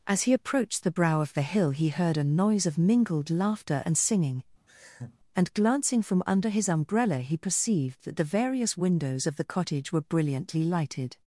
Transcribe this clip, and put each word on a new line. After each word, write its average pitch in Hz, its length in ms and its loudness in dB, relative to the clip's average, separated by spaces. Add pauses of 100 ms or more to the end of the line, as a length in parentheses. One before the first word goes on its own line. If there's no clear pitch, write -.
As 196 160 0
he 247 100 4
approached - 500 -2
the 175 140 0
brow 160 260 2
of 147 120 -4
the 147 100 0
hill 170 280 2
he 156 180 0
heard 165 280 0
a 147 60 0
noise 185 440 2
of 156 120 -2
mingled 175 520 2
laughter 175 540 -2
and 160 140 0
singing, 143 460 0 (920)
and 180 180 2
glancing 233 500 2
from 185 240 0
under 190 220 2
his 208 200 0
umbrella 180 480 2
he 131 180 -2
perceived 160 720 -2
that 151 100 -8
the 175 80 0
various 240 540 -2
windows 156 480 0
of 147 120 -2
the 156 80 -4
cottage 151 460 -4
were 160 100 0
brilliantly 156 640 -2
lighted. 156 540 -2 (220)